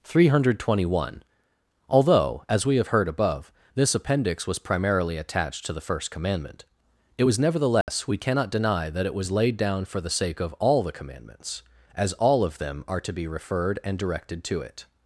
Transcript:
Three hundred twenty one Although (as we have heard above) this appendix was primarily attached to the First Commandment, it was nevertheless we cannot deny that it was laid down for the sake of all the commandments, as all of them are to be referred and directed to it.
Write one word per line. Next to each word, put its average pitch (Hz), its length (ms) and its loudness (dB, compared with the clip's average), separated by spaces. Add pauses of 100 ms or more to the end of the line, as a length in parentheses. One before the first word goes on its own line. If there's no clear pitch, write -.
Three 165 260 6
hundred 131 300 4
twenty 90 420 0
one 58 220 -8 (640)
Although 131 640 4
(as 104 160 2
we 135 120 2
have 113 100 0
heard 104 200 2
above) 78 440 -2 (220)
this 131 200 2
appendix 120 540 -2
was 92 100 -4
primarily 92 600 0
attached 78 480 -4
to 85 80 -6
the 78 80 -8
First - 280 -6
Commandment, 85 540 -6 (540)
it 123 60 2
was 123 180 4
nevertheless 143 680 0
we 101 100 0
cannot 127 340 -2
deny 104 400 0
that 92 160 -2
it - 80 -4
was 95 160 -4
laid 110 260 2
down 98 280 -2
for - 140 -6
the 85 120 -6
sake - 280 -2
of 82 160 -4
all 127 280 2
the 85 100 -6
commandments, 64 680 -14 (320)
as 98 180 0
all 127 320 4
of 80 140 -6
them 73 280 -8
are 92 140 -2
to - 100 -8
be 85 160 -6
referred 87 560 -2
and 95 160 -4
directed 85 460 -6
to 85 160 -4
it. - 240 -14 (200)